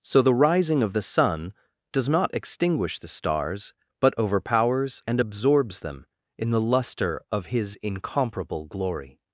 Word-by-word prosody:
So 135 - +5
the 130 0 +5
rising 155 +3 +4
of 105 -3 -1
the 110 - 0
sun 80 -1 +2 0.4
does 135 -1 +1
not 165 +5 +2
extinguish 175 -3 -1
the - - -14
stars, 80 +6 -3 0.3
but 135 0 +4
overpowers 115 +5 +1
and 120 +1 0
absorbs 120 -1 +2
them 70 -4 -10 0.3
in 115 +1 -2
the 115 -1 +2
luster 125 +2 0
of 105 -3 -3
his 105 -5 -2
incomparable 100 - -4
glory. 80 -6 -6
115 Hz, 150 wpm, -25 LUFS, 95-135 Hz, 0.4 s, So